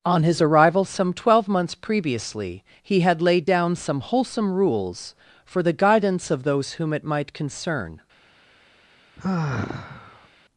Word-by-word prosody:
On 175 -1 +3
his 170 0 +2
arrival 160 +4 +6
some 185 0 -2
twelve 225 +2 +4
months 180 -5 -1
previously 115 - -5 0.2
he 190 -3 +1
had 175 -2 +2
laid 175 -2 +3
down 175 0 +2
some 155 -4 -4
wholesome 230 - -2
rules 110 - -2 0.3
for 180 - -3
the 170 -1 +2
guidance 200 -1 +3
of 155 -6 -2
those 140 -2 -2
whom 160 -2 -4
it 150 - -4
might 150 -2 -4
concern. 135 - -7
170 Hz, 130 wpm, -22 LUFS, 145-190 Hz, 0.3 s, arrival